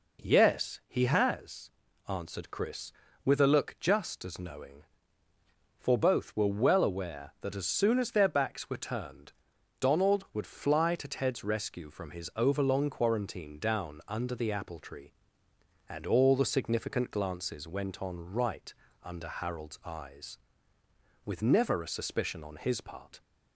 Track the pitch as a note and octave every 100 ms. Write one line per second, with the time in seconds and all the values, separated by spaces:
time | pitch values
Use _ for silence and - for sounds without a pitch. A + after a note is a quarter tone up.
0 | _ - F2 D#3 G#3+ - - - _ B2+
1 | B2+ D#3+ B3+ - F2+ - - _ _ _
2 | - F#2+ E2 - E2+ - E2 - - _
3 | _ _ - C#3 C#3 D3 - - - G#3
4 | - - F#2+ - E2+ D2 C#2 C#2 - _
5 | _ _ _ _ _ _ _ _ - A#2+
6 | E3+ E3 - - G#2 G2+ C3 F#3+ B2 F#2
7 | F2+ C#2+ C#2+ _ G2 G2 - - G#3 B3
8 | A#3+ G#3+ G3 C#3+ C3 - - B2 - A#2+
9 | D#2 C#2 C#2+ _ _ _ _ _ C3 D#3+
10 | F#3+ G3+ - G#2+ G2 - C#3+ D3 E3 E3+
11 | C#3 - C3 B2 G2+ G#2+ - - D2+ -
12 | D#2+ E2+ E2+ - B2+ C#3 C#3 C3+ D3 C#3
13 | A#2 A2+ G2 F#2+ D2 D2+ G#2+ A2 E2 D2+
14 | - A2 B2 A#2+ A2+ G2+ - E2 - D2+
15 | C#2+ _ _ _ _ _ _ _ _ D#2
16 | E2 A#2 C3 C3 - C3+ A2+ A2+ - B2
17 | B2 G#2 G2 F2+ - D2+ E2+ F#2+ G2 -
18 | F#2+ F2 E2+ G#2 A#2+ D2+ - - _ _
19 | F2+ F2 E2 - F2 E2 D#2 - F2 E2
20 | C#2 C#2 - - _ _ _ _ _ _
21 | _ _ - F#2+ A2+ F#3 A#3 F#2+ E2 -
22 | - - F#2+ E2 D2+ D2+ B2 A#2 - -
23 | - - _ _ _